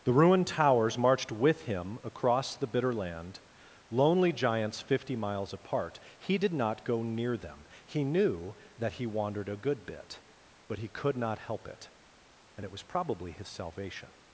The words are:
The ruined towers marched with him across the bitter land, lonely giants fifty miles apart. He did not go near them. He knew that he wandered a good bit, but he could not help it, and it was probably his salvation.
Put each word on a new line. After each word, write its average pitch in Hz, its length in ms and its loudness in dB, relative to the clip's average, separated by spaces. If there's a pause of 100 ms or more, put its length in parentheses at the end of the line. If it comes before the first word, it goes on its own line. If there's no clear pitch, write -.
The 127 100 4
ruined 180 340 8
towers 120 500 4
marched 123 340 4
with 131 340 2
him 98 380 -4
across 123 540 0
the - 80 -4
bitter 123 260 0
land, 90 480 -6 (520)
lonely 165 420 4
giants 113 480 0
fifty 135 340 0
miles 101 380 -4
apart. 95 460 -6 (180)
He 190 200 0
did 185 160 0
not 113 320 0
go 117 160 2
near 117 340 -2
them. - 300 -12 (200)
He 151 160 -2
knew 135 540 0 (220)
that 113 160 -2
he 123 120 -4
wandered 104 440 -2
a 104 80 -4
good 127 280 -2
bit, - 360 -14 (480)
but 104 80 -4
he 110 100 -8
could 139 300 -2
not 110 200 -2
help - 300 -8
it, - 220 -16 (680)
and 104 80 -10
it 95 80 -12
was 101 120 -14
probably 104 480 -4
his 92 180 -12
salvation. 95 600 -10 (240)